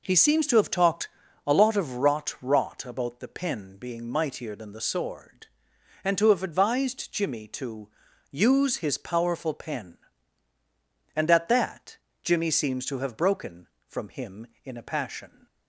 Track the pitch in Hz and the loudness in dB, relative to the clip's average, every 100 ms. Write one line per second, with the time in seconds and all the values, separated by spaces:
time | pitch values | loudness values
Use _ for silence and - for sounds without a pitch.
0 | - 185 - 311 - 233 185 - 175 165 | 2 2 4 2 4 4 4 4 4 2
1 | - _ _ _ - 151 214 208 147 123 | -10 _ _ _ 2 6 6 4 -2 2
2 | 143 151 - - 127 139 95 - 127 120 | 2 2 -6 -8 2 2 2 -8 -10 -4
3 | 123 - 120 - 175 117 95 95 123 117 | -6 -6 -14 -6 -4 -4 -8 -12 -10 -8
4 | 117 139 156 - 117 104 107 107 - 180 | -4 -2 -2 -4 -8 -8 -10 -8 -4 -4
5 | 131 80 - _ - _ _ _ _ - | -4 -8 -16 _ -20 _ _ _ _ -6
6 | 190 190 220 180 180 156 208 254 269 - | -4 2 4 4 2 2 2 2 -2 -6
7 | - - 190 117 107 - 127 110 104 _ | -10 -4 -2 -4 -8 -6 -6 -6 -12 _
8 | _ _ _ 135 220 269 277 - 151 - | _ _ _ 2 4 4 2 0 -2 -4
9 | - 170 175 165 160 147 - 135 90 - | -2 0 0 0 -4 -4 -6 -8 -8 -18
10 | _ _ _ _ _ _ _ _ _ _ | _ _ _ _ _ _ _ _ _ _
11 | _ - 156 170 165 247 190 - - - | _ -2 4 2 4 2 2 -6 -20 -20
12 | _ _ - 170 165 - 143 127 - 131 | _ _ 0 0 2 0 0 -2 -4 -4
13 | 131 110 175 190 98 87 95 _ _ 127 | -4 0 0 0 -6 -12 -20 _ _ -6
14 | 104 - 113 98 117 _ 139 120 - 151 | -6 -8 -10 -10 -16 _ -12 -12 -6 -4
15 | 123 - 95 _ _ _ | -4 -10 -16 _ _ _